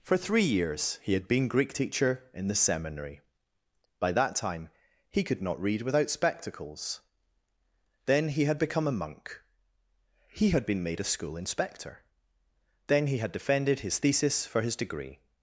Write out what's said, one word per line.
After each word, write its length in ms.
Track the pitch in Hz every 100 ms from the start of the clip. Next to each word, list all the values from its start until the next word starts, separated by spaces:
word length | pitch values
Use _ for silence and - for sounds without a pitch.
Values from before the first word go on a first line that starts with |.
For 160 | - 185
three 260 | 190 226
years 560 | 185 101 82 76 - -
he 120 | -
had 140 | 95 90
been 200 | 123 127
Greek 260 | 123 135
teacher 520 | - 131 - 131 127 -
in 140 | - 98
the 80 |
seminary: 640 | 101 - 82 80 73 73 73 _ _ _ _ _ _ _ _
by 140 | 90
that 220 | 92 131
time 340 | - 101 85 80 _ _ _ _
he 140 | -
could 180 | 185 120
not 200 | 92 80
read 200 | 98 107
without 280 | 120 143 147
spectacles. 920 | - 170 - - - 73 - - - _ _ _ _ _ _ _ _ _ _
Then 240 | - 139 156
he 160 | 147
had 120 | 143 151
become 300 | 151 165 151
a 60 |
monk; 480 | 113 78 76 - - _ _ _ _ _ _ _ _ _
he 200 | - 214
had 140 | 160
been 180 | 104 98
made 180 | 87 82
a 20 |
school 340 | 95 - 80 80
inspector. 640 | 92 - 185 - - - _ _ _ _ _ _ _ _ -
Then 200 | 143 147
he 120 | 131
had 120 | 107
defended 500 | 95 - 139 135 135
his 180 | 101 -
thesis 480 | 143 139 147 - -
for 140 | 117
his 140 | 117
degree. 440 | - 92 80 67 67 _ _